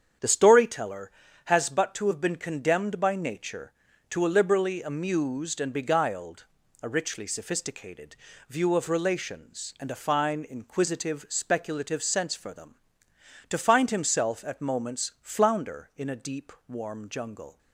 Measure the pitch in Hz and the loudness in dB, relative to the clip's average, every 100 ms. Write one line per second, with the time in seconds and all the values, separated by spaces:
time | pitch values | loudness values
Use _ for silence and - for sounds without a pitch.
0 | _ _ 120 - 196 233 233 - 104 98 | _ _ -2 8 10 10 8 -4 -8 -8
1 | 98 _ - _ - 175 147 139 196 - | -14 _ -20 _ 2 2 4 0 0 0
2 | 208 156 180 170 175 151 131 170 208 190 | -2 0 -2 -2 -6 -2 2 2 0 0
3 | 190 196 156 101 - 92 69 _ _ _ | 0 0 -6 -6 -10 -12 -14 _ _ _
4 | _ 175 170 196 190 196 190 180 151 143 | _ 0 4 4 4 2 2 -4 -6 -4
5 | 185 175 143 131 165 - 135 135 131 160 | 0 0 0 -2 -6 -4 -4 -4 2 2
6 | 143 92 87 85 - _ _ _ 120 143 | 2 -2 -10 -16 -20 _ _ _ -4 -4
7 | 160 - 104 - - 175 - - 98 85 | -4 -10 -8 -8 -4 -6 -6 -10 -16 -16
8 | 73 - - - - 139 175 175 160 165 | -18 -20 -20 -20 -12 0 2 2 2 0
9 | 180 180 - 80 78 - - - 135 110 | 0 -2 -6 -12 -16 -14 -14 -10 -10 -6
10 | - 147 151 151 151 127 - - 165 165 | 0 2 2 -2 -8 -12 -6 -2 0 0
11 | 160 147 - - - 170 170 151 139 160 | -4 -6 -6 -8 0 -2 0 -6 -4 -4
12 | - 196 175 - - - 156 _ _ _ | -2 -2 -2 -8 -10 -14 -20 _ _ _
13 | _ _ - - _ 175 - 240 254 214 | _ _ -20 -20 _ 0 6 6 6 0
14 | 156 - 113 117 143 131 139 127 120 127 | 0 0 0 -2 -8 -6 -2 -2 -4 -6
15 | - _ - - 214 220 110 73 - - | -8 _ -10 2 2 2 -6 -12 -16 -10
16 | 139 123 139 139 - - - 120 107 107 | -8 -6 -8 -8 -12 -20 -12 -10 -8 -10
17 | 104 135 113 101 73 _ _ | -8 -8 -8 -10 -16 _ _